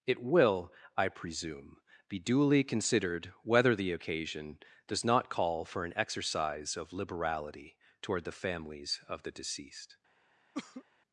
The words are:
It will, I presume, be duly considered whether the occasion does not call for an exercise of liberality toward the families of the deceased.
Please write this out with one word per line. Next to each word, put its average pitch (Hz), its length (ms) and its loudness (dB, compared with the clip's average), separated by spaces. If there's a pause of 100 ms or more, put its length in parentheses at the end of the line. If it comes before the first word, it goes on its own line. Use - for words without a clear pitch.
It 123 160 0
will, 113 500 4 (240)
I 95 120 2
presume, 78 680 -8 (320)
be 101 80 -6
duly 139 460 4
considered 92 720 0 (100)
whether 120 320 6
the 95 160 0
occasion 78 680 -6 (280)
does - 180 -4
not 120 240 4
call 85 340 0
for 87 220 -4
an 87 100 -6
exercise 78 800 -2
of 82 180 -10
liberality 80 840 -4 (240)
toward 90 220 -2
the 82 80 -6
families 78 760 -6
of 80 140 -8
the 76 100 -8
deceased. - 680 -12 (1160)